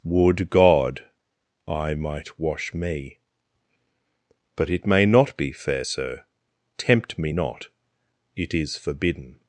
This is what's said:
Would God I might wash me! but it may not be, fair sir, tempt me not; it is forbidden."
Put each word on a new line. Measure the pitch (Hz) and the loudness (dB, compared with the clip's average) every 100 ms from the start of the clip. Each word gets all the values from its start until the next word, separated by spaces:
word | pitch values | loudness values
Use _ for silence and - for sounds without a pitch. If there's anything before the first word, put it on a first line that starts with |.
Would | 82 90 90 87 87 | 0 4 4 2 2
God | 92 92 78 64 65 _ _ _ _ _ _ - | 6 8 6 2 -6 _ _ _ _ _ _ -8
I | 78 76 | -6 -4
might | 76 76 76 - - | -4 -6 -8 -12 -8
wash | 80 76 - | -6 -6 -10
me! | 85 87 76 69 _ _ _ _ _ _ _ _ _ _ _ _ _ _ | -8 -6 -6 -10 _ _ _ _ _ _ _ _ _ _ _ _ _ _
but | - 78 | -6 -4
it | 87 | -2
may | 101 98 | 2 4
not | 104 117 98 - | 6 6 4 -2
be, | 69 | -8
fair | - - 67 | -6 -6 -4
sir, | 64 - 65 62 _ _ _ _ _ - | -6 -8 -8 -10 _ _ _ _ _ -8
tempt | - 117 - - | 2 2 0 -6
me | 78 | -4
not; | 80 71 - - _ _ _ _ _ _ | -2 -4 -6 -18 _ _ _ _ _ _
it | - 85 | -8 -4
is | 85 73 - | -4 -4 -6
forbidden." | - 71 87 80 64 - | -8 -2 -4 -4 -14 -20